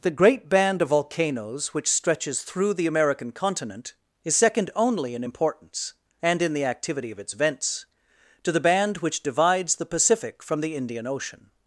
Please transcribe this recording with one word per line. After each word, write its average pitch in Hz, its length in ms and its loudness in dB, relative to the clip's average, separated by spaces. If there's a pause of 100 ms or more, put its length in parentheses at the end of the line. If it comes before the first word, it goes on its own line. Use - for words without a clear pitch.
The 180 100 -2
great 185 380 4
band 190 320 2
of 147 80 0
volcanoes 143 840 -2
which 151 160 -2
stretches - 500 -2
through 202 320 -2
the 175 140 0
American 147 440 0
continent 127 640 -6 (300)
is 160 100 -2
second 220 400 2
only 196 400 0
in 120 100 -6
importance, - 720 -4 (280)
and 170 180 2
in 165 140 2
the 143 100 0
activity 127 460 -4
of 98 80 -12
its 98 160 -12
vents, 139 520 -2 (580)
to 175 80 0
the 160 80 2
band 190 380 2
which - 260 -4
divides 165 520 2
the 165 140 -8
Pacific 170 540 0
from 151 160 -2
the 156 160 -4
Indian 120 320 -6
Ocean. - 420 -8 (160)